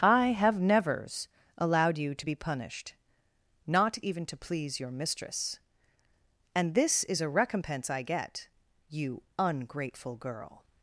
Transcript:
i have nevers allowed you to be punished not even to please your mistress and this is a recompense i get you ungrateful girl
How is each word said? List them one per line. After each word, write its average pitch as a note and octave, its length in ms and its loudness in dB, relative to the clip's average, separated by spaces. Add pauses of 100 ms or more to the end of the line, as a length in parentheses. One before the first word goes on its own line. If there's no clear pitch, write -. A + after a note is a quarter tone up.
i B3 280 6
have G#3+ 300 4
nevers F#3 680 2 (300)
allowed E3 420 4
you C#3+ 160 -2
to - 100 -12
be D3+ 140 -4
punished - 580 -6 (720)
not G3 320 2
even E3+ 280 -6
to D3 100 -12
please D3+ 420 -6
your B2+ 140 -6
mistress - 680 -6 (960)
and E3+ 200 0
this D4+ 300 4
is F3 160 -4
a D#3+ 80 -2
recompense D#3 640 -2
i C3 120 -2
get - 460 -6 (400)
you D3 340 -4 (160)
ungrateful C3+ 760 -4
girl A2+ 500 -10 (180)